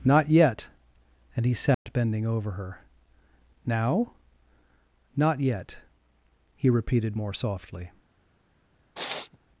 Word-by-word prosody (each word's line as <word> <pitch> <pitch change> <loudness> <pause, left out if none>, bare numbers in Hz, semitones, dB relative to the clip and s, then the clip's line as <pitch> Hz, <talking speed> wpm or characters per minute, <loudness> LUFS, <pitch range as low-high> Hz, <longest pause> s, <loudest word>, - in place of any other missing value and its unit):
"Not 150 +3 +6
yet," 155 -8 +6 0.7
and 120 - -1
he 125 - +3
sat 125 +4 +1
bending 110 -3 0
over 110 -2 -2
her. 95 0 -10 0.9
"Now?" 120 - +1 1.0
"Not 150 +1 +2
yet," 125 -9 -2 0.8
he 130 - +3
repeated 115 -2 +1
more 105 -2 -4
softly. 90 -3 -6
115 Hz, 95 wpm, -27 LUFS, 105-135 Hz, 1.0 s, Not